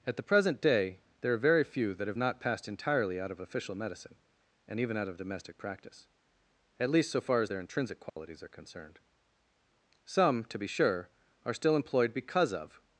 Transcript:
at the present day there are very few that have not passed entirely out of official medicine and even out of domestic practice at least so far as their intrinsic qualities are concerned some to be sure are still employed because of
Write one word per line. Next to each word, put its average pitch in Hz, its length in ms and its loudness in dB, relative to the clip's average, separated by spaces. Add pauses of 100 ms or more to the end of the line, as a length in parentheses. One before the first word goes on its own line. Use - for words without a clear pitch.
at 123 120 -4
the 123 60 -8
present 196 380 2
day 98 380 2 (220)
there 123 120 2
are 117 140 2
very 160 160 6
few 113 300 0
that 98 140 -4
have 104 100 -4
not 123 240 -2
passed 113 300 -4
entirely 104 500 -2
out 95 140 -6
of 90 80 -10
official 101 340 -8
medicine 98 400 -8 (540)
and 107 100 -6
even 117 180 -2
out 101 120 -4
of 87 80 -10
domestic 92 420 -10
practice - 480 -12 (720)
at 127 120 0
least 160 200 4
so 135 100 0
far 120 220 2
as 98 80 -2
their 98 120 -4
intrinsic 101 400 -4
qualities 80 440 -12
are 73 60 -16
concerned 82 500 -16 (1040)
some 139 420 4
to - 120 -10
be 98 100 -4
sure 95 420 0 (360)
are 120 80 -2
still 156 220 2
employed 123 360 2
because 135 400 0
of 78 280 -8 (200)